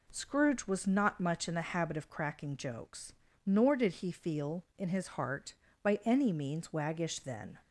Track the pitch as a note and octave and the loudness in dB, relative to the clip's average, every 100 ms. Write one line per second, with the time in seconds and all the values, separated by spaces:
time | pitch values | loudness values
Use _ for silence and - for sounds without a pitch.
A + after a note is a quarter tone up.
0 | _ - - C#4+ D4 B3+ - F#3+ G3 F#3+ | _ -12 -2 4 4 4 -2 -2 2 2
1 | G3+ - F3 E3+ - E3+ E3 F3+ D#3+ D#3 | 2 2 -2 0 -2 -4 -2 -2 0 -2
2 | - - D3 - D3 C#3 C#3 A#2 - - | -6 -6 -4 -4 -8 -6 -6 -8 -12 -16
3 | - - _ _ - G3+ B3+ C#4 A3 - | -16 -20 _ _ 2 6 6 6 2 0
4 | F#3 - F3 D3+ C#3+ F3 - - F#3+ F#3+ | -6 -4 -4 -2 -2 -4 -10 -8 -4 -2
5 | - - B2 C#3 - - _ _ G3+ G#3 | -4 -4 -4 -4 -8 -20 _ _ 0 2
6 | A3+ C4 C4 D#3+ C#3 D#3 - D#3+ D3+ D#3+ | 2 4 4 2 -2 -4 -4 -2 -2 -2
7 | D#3+ - - A2 G2+ - _ | -4 -4 -8 -10 -10 -16 _